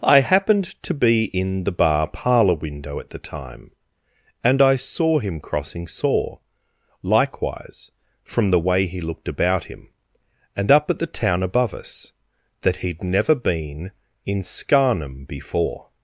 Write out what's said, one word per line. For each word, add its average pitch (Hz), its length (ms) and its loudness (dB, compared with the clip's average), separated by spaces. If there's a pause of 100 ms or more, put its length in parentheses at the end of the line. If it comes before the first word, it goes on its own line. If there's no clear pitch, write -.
I 143 180 6
happened 196 600 0
to - 140 -4
be 117 300 2
in 95 380 -2
the 95 80 0
bar 78 360 2
parlour 113 480 2
window 73 440 -8
at 65 120 -12
the - 80 -10
time, 64 500 -12 (720)
and 131 160 2
I 135 160 6
saw 160 440 0
him 95 200 -4
crossing 76 480 -6
saw, - 500 -2 (680)
likewise, - 880 -2 (320)
from 104 260 0
the 90 100 4
way 92 260 2
he 87 160 -6
looked 82 260 -6
about 87 380 0
him, 52 240 -16 (680)
and 101 160 2
up 147 180 4
at 165 100 -2
the 123 140 -6
town 92 300 0
above 107 300 0
us, - 400 -12 (480)
that 90 160 0
he'd 87 260 -4
never 92 320 2
been 82 560 -4 (340)
in 98 160 -2
Scarnham 87 840 0
before. 71 640 -4 (140)